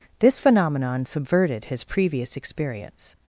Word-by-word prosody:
This 250 +3 +6
phenomenon 145 - +2
subverted 150 -3 0
his 125 -3 -1
previous 145 -11 -2
experience. 135 -6 -5
140 Hz, 110 wpm, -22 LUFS, 125-185 Hz, -, This